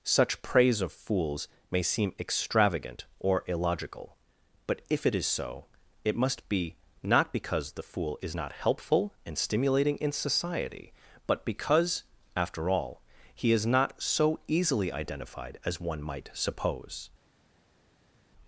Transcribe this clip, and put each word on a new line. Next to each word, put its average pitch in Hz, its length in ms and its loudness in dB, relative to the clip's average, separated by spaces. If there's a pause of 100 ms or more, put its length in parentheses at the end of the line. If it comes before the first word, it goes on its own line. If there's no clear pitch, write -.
Such - 380 2
praise 123 400 4
of 90 100 0
fools 78 560 -2 (220)
may 92 140 2
seem 101 360 0
extravagant 90 840 0 (140)
or 92 260 2
illogical, 87 720 -4 (480)
but - 240 -2
if - 160 -2
it 123 80 4
is 92 140 0
so, 64 400 -4 (360)
it 107 120 0
must 127 340 -2
be 90 260 0 (280)
not 120 320 2
because 80 400 -2
the - 100 -8
fool - 380 -4
is 85 160 -4
not 78 180 -4
helpful - 640 0 (100)
and 80 140 -6
stimulating 139 580 2
in 147 160 -2
society, - 800 -4 (340)
but - 200 0
because, 160 560 0 (320)
after 85 340 -2
all, 78 320 0 (340)
he 117 180 2
is 107 120 2
not 127 360 2
so - 460 2
easily 135 460 2
identified 69 720 -8
as 90 160 -2
one 80 220 -4
might 71 320 -8
suppose. - 720 -4 (1400)